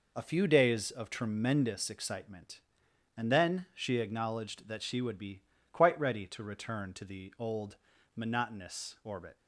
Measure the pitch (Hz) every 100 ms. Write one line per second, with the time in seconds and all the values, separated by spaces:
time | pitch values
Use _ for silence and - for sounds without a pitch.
0 | _ 120 - 160 196 147 127 113 98 -
1 | 110 - 113 107 120 147 120 98 - 101
2 | - 95 - 92 80 - _ _ _ _
3 | _ - 113 139 170 185 180 - - 120
4 | 107 113 113 113 107 - 104 110 - 123
5 | 123 101 101 95 _ _ _ - 170 160
6 | 139 107 95 - 104 101 - 110 95 92
7 | 98 95 95 - 113 110 104 - _ _
8 | _ - 113 120 117 107 87 - - -
9 | 113 98 85 -